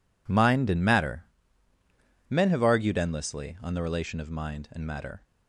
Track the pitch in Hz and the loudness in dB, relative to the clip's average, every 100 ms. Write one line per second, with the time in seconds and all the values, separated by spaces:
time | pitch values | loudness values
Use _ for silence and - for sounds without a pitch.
0 | _ _ - 98 117 131 120 85 95 117 | _ _ 0 4 4 4 2 2 4 2
1 | 73 69 _ _ _ _ _ _ _ _ | 0 -8 _ _ _ _ _ _ _ _
2 | _ _ _ 139 196 156 117 117 107 90 | _ _ _ 0 2 4 4 4 2 0
3 | 85 78 - 73 71 87 82 87 85 85 | -2 -4 -6 -8 -10 -10 -6 -2 -2 -2
4 | 82 82 76 80 76 73 73 82 78 73 | -4 -8 -8 -6 -6 -8 -10 -8 -8 -8
5 | 69 - _ _ | -10 -14 _ _